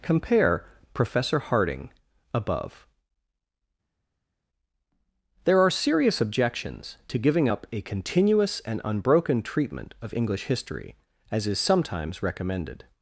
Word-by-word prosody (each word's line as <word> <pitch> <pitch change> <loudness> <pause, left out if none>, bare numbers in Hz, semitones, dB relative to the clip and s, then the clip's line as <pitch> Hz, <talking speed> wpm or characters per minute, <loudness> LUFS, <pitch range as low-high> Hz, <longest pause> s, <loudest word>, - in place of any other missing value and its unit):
(Compare 175 +7 +3 0.3
Professor - - +1
Harding, - - -1 0.4
above.) - - -4 2.6
There 185 +2 +5
are 185 0 +7
serious 290 - +2
objections 120 +2 -2
to - - -3
giving 150 +3 +3
up 105 -4 -2
a 110 - -4
continuous 190 - +1
and 110 -1 -6
unbroken 115 - +2
treatment 145 +3 -4
of 115 - -10
English 110 -4 -2
history - - -5 0.3
as 110 -1 -2
is 100 -2 -1
sometimes 95 - 0
recommended. 90 -3 -5
120 Hz, 105 wpm, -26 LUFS, -, 2.6 s, are